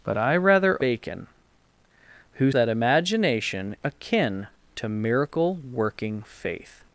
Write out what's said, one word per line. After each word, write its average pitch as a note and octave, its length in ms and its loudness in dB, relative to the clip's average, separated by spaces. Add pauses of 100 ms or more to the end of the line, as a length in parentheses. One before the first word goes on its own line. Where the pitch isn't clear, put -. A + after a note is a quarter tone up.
But G#2+ 140 -2
I B2 180 2
rather F#3+ 480 4
Bacon, A#2 480 -2 (1080)
who C3+ 140 4
that A#2+ 180 4
imagination A#2+ 1160 0
akin A2+ 640 -2 (280)
to - 120 -6
miracle C3+ 720 0 (120)
working G#2+ 580 -4
faith. - 560 -10 (100)